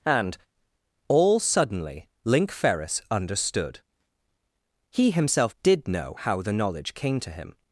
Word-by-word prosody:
And, 90 Hz, -2 st, +1 dB, 0.7 s
all 200 Hz, +7 st, +5 dB
suddenly, 85 Hz, -, -1 dB
Link -, -, +2 dB
Ferris -, -, -1 dB
understood. 100 Hz, -2 st, -2 dB, 1.1 s
He 250 Hz, -1 st, +3 dB
himself 145 Hz, -, +2 dB
did 190 Hz, -6 st, +4 dB
know 85 Hz, -8 st, -5 dB
how 95 Hz, -, -2 dB
the 105 Hz, +1 st, -4 dB
knowledge 95 Hz, -8 st, -3 dB
came 135 Hz, -2 st, -2 dB
to 85 Hz, -, -9 dB
him. 80 Hz, -2 st, -14 dB
105 Hz, 125 wpm, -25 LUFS, -, 1.1 s, all